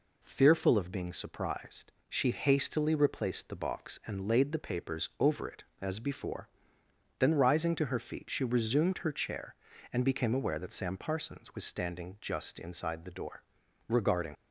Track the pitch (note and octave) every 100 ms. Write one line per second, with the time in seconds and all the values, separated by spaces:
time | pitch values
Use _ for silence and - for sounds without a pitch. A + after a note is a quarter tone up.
0 | _ _ - - C#3 E3 D#3 A2 F2 F#2+
1 | F2 F2 - - F2+ - - - - _
2 | _ - B2+ A2 C#3+ C#3 - - D3+ D3+
3 | C#3+ - G2+ - - F2+ D2 A#1 - -
4 | - G2 G2 A#2 C#3+ D3+ - F2+ - D#2+
5 | - _ C#3+ D3 B1+ - - _ G2 G2
6 | B2+ C3+ E2+ - - _ _ _ _ _
7 | _ _ C3+ D#3 B2+ D#3 E3+ E3 C3+ B2
8 | - - - - B2 B2 A2 C3+ E3+ F#3
9 | E3 - - - - - _ - - B2
10 | B2+ B2+ A2+ B2+ A2+ D#2 F2+ - F#2 F#2+
11 | - D#3 - - - - - - F2 E2+
12 | F2 G2+ - E2 - - E2+ F2 E2+ E2
13 | E2+ E2+ D#2 - _ _ _ _ - A#2
14 | G#2 F2+ D#2 C#2+ _